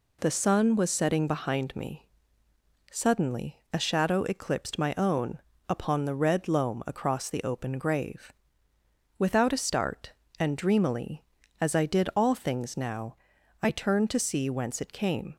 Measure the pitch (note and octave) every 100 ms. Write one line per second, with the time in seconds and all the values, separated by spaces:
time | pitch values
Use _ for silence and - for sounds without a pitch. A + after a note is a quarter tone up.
0 | _ _ D#3+ - G3+ G3+ A3+ G#3+ F3 -
1 | D#3 D#3 D#3 D3+ - C3+ C3 - - D#3
2 | _ _ _ _ _ _ _ _ _ -
3 | A#3 A3+ C#3+ B2 F#2+ - _ D#3+ - D#3+
4 | D#3+ F#3 - F#3+ - C#3 - - D3+ -
5 | G3 C#3+ A#2 - _ _ - F3+ - D3
6 | C#3+ C#3 D#3 F#3 F3+ D#3 B2+ A2+ - -
7 | C#3+ C3 - C#3+ B2+ A#2+ C3 C3+ D#3 D3+
8 | - - - - _ _ _ _ _ _
9 | _ _ F#3+ A3 B3 C4 - C3 D2 -
10 | - _ _ - D#3 C#3+ F3+ G#3+ E3 A#2
11 | B2+ D3+ _ _ _ _ D#3+ E3 D#3 F#3+
12 | F#3 - A#3+ B3+ - B2+ A#2+ - B2+ A2
13 | A2+ - _ _ _ _ - - - G3+
14 | A3 B3 - D3 C3+ C3 A#2+ - C#3 -
15 | G3 D3 -